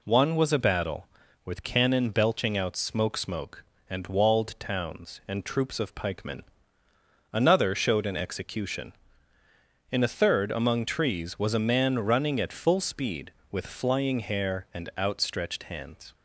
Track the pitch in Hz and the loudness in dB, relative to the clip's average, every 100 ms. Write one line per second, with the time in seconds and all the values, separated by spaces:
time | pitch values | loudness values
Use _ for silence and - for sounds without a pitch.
0 | - 117 147 160 156 147 113 90 85 - | 6 6 6 4 2 4 4 4 0 -4
1 | - _ _ _ - 90 - 123 127 131 | -10 _ _ _ -8 -8 -2 2 2 2
2 | 120 101 110 - 113 101 92 - - 110 | 2 2 2 2 -2 0 -2 -4 -4 0
3 | 110 - - 85 71 - _ _ _ 90 | 0 -2 -6 -6 -6 -14 _ _ _ -8
4 | - 98 107 110 110 - - 95 82 82 | -2 2 4 4 0 -8 -6 -4 -4 -8
5 | 85 - - 101 - - 98 - 104 - | -14 -16 -6 -6 -2 -2 -2 -4 -6 -4
6 | 101 95 76 - - _ _ _ _ _ | -6 -6 -8 -10 -14 _ _ _ _ _
7 | _ _ _ 113 139 180 101 98 - 107 | _ _ _ 2 6 6 4 2 2 2
8 | 101 87 90 - - 110 101 - 57 - | 2 -4 -6 -8 -8 -6 -6 -6 -10 -16
9 | _ _ _ _ _ _ _ _ _ 127 | _ _ _ _ _ _ _ _ _ 0
10 | 120 - 214 117 104 110 120 117 110 - | 0 4 4 4 0 0 2 0 -2 -2
11 | 151 90 85 - 107 110 110 123 131 127 | 0 -2 -6 -2 0 2 2 2 2 0
12 | 104 123 151 135 90 - 160 185 - - | 2 2 2 -2 -2 0 2 2 -2 -4
13 | 127 78 - _ _ 98 - - 127 131 | -4 -4 -8 _ _ -6 -6 -4 0 2
14 | 135 131 101 101 98 95 - 87 85 - | 0 -2 -2 -2 0 -2 -6 -10 -8 -2
15 | 98 101 - 95 85 - - 82 69 - | -2 -2 -4 -4 -4 -8 -8 -10 -10 -16
16 | - _ | -20 _